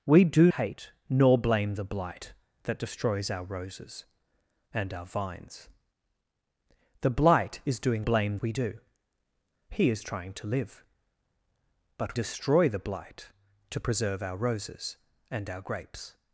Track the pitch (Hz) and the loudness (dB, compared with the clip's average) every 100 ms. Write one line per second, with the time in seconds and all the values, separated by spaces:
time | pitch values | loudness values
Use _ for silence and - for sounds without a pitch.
0 | - 160 180 151 175 - 107 - - _ | 8 8 8 8 6 6 -4 -6 -18 _
1 | _ 131 131 127 113 110 104 104 98 101 | _ 4 6 6 4 2 0 -4 -6 -6
2 | 90 - - - _ _ - 110 113 - | -6 -10 -16 -20 _ _ -8 -6 -6 -4
3 | 120 101 104 95 92 92 95 - - - | -2 -2 -4 -6 -6 -8 -8 -12 -16 -18
4 | _ _ _ _ _ _ _ 113 95 92 | _ _ _ _ _ _ _ -6 -4 -8
5 | 87 104 98 85 - - - - _ _ | -6 -6 -6 -8 -16 -20 -20 -20 _ _
6 | _ _ _ _ _ _ _ _ _ _ | _ _ _ _ _ _ _ _ _ _
7 | 135 123 156 147 95 - - 123 135 113 | -2 4 6 6 2 -6 -6 -2 0 0
8 | 107 113 104 104 113 113 113 - _ _ | 2 2 2 -2 -4 -4 -4 -6 _ _
9 | _ _ _ _ _ _ _ - 160 110 | _ _ _ _ _ _ _ 2 2 2
10 | - 98 90 - 104 131 - - _ _ | -6 -10 -10 -10 -4 -4 -4 -12 _ _
11 | _ _ _ _ _ _ _ _ _ - | _ _ _ _ _ _ _ _ _ -8
12 | 113 - 107 - - 156 165 101 - 92 | -6 -4 -6 -6 2 4 4 0 -6 -8
13 | - - - _ _ _ _ - - 110 | -10 -20 -20 _ _ _ _ -6 -4 -2
14 | 107 95 95 92 120 110 - - - - | -2 -4 -6 -4 -4 -4 -8 -12 -14 -14
15 | _ _ _ 123 101 92 95 101 - - | _ _ _ -8 -8 -10 -8 -8 -8 -16
16 | - _ _ | -16 _ _